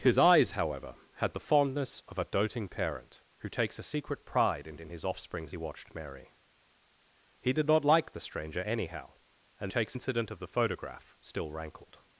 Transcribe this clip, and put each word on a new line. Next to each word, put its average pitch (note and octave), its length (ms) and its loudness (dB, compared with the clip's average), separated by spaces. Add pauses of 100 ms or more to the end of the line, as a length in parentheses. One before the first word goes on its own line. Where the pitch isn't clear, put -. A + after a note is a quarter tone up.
His A#2 160 6
eyes, D#3 340 8
however, C#2+ 440 -4 (220)
had - 160 0
the - 60 -6
fondness C#3+ 680 2
of - 100 -8
a F#2 80 0
doting G#2 420 0
parent D#2 540 -6 (200)
who G#2+ 80 -6
takes - 280 -2
a G#2 60 -6
secret - 420 -4
pride F#2 400 2
in D#2 140 -10
in E2 140 -12
his E2 120 -8
offspring's F2 520 -4
he F2+ 80 -8
watched D#2+ 360 -8
Mary. C#2 360 -10 (1080)
He C3 140 0
did D3 140 0
not D3+ 180 4
like D3+ 280 4
the - 80 -10
stranger, D#2+ 420 -4
anyhow, E2+ 500 -4 (480)
and G2 100 -4
takes A2+ 280 -2
incident A#2 400 -2
of F2+ 80 -10
the - 80 -8
photograph F#2 720 -2
still D#2+ 320 -4
rankled. - 460 -10 (200)